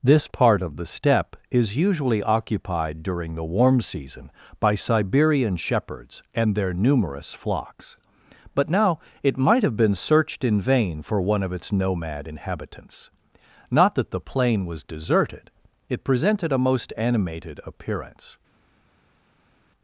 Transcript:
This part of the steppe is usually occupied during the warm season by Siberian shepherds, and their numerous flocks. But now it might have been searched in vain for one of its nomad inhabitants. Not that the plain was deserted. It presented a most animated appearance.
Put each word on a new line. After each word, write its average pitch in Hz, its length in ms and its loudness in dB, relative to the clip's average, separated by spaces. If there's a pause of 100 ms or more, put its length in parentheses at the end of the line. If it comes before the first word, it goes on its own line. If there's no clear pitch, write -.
This 147 240 6
part 107 360 4
of 76 140 -8
the 85 100 -6
steppe - 500 0 (140)
is 113 260 0
usually 147 460 0
occupied 87 800 -2
during 85 320 -4
the 80 80 -6
warm 117 380 2
season 67 500 -10 (280)
by 104 140 2
Siberian 113 840 0
shepherds, - 680 -6 (100)
and 110 220 2
their 95 180 -2
numerous 90 600 0
flocks. - 640 -6 (580)
But 143 120 0
now 180 300 2 (240)
it 135 160 0
might 175 240 4
have 131 160 0
been 107 160 4
searched - 500 0
in 107 160 2
vain 95 440 0
for 104 180 -2
one 98 220 0
of 90 100 -4
its - 180 -8
nomad 87 560 -2
inhabitants. - 840 -10 (580)
Not 160 240 4
that - 160 -2
the - 100 -4
plain 120 460 0
was 85 180 -6
deserted. 113 680 -2 (360)
It - 160 -4
presented 151 480 0
a 139 60 2
most 127 400 0
animated 87 680 -2
appearance. - 760 -10 (1500)